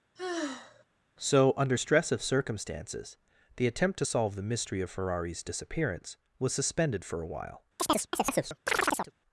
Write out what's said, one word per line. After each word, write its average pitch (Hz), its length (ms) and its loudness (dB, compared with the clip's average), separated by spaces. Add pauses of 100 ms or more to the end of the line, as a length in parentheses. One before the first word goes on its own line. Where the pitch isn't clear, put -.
(1200)
So, 135 380 6
under 127 220 2
stress - 340 4
of 120 100 2
circumstances, - 960 -4 (380)
the 123 140 2
attempt 185 320 0
to 139 40 2
solve 113 320 2
the 98 80 -4
mystery 107 380 -2
of 90 100 -2
Ferrari's 87 520 -2
disappearance - 760 -4 (220)
was 127 160 0
suspended 135 500 0
for - 160 -4
a 80 60 -4
while. 52 380 -8 (1700)